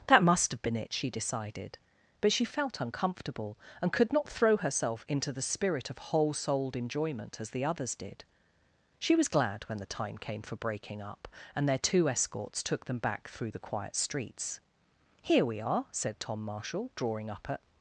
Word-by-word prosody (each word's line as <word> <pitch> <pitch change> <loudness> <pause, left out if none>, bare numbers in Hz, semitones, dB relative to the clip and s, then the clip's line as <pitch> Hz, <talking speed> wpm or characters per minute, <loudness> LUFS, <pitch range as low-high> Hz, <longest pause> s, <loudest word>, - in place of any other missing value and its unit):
That 265 -9 +11
must 175 +1 +7
have 130 -4 -5
been 115 0 0
it, 110 - -5
she 135 - 0
decided. 110 -2 -4 0.4
But 210 - +5
she 235 +3 +5
felt 275 - -2
uncomfortable, 125 - -3 0.2
and 180 0 +1
could 235 +1 +5
not 300 -1 +3
throw 220 -2 +6
herself 135 - 0
into 145 0 0
the 135 0 -7
spirit 150 - 0
of - - -9
whole 155 -2 +2
souled 135 -3 0
enjoyment 125 -2 -3
as 110 - -6
the 130 +3 -2
others 165 +3 -1
did. - - -12 0.8
She 330 - +5
was 320 -3 +5
glad 120 - +2
when 110 -2 -6
the 95 - -9
time - - -5
came 110 -1 -7
for 115 - -8
breaking 105 -1 -5
up, 100 0 -11 0.3
and 145 0 +2
their 135 -1 +3
two 180 0 +5
escorts 130 -4 0
took - - -2
them 125 -2 -3
back - - -2
through - - -6
the - - -11
quiet - - -5
streets. - - -2 0.6
"Here - - +6
we 110 -2 -4
are," 240 - 0
said 110 - -3
Tom 110 -1 -5
Marshall, 140 - -5
drawing 110 -3 -3
up 105 - -11
at - - -4
130 Hz, 190 wpm, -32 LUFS, 110-175 Hz, 0.8 s, That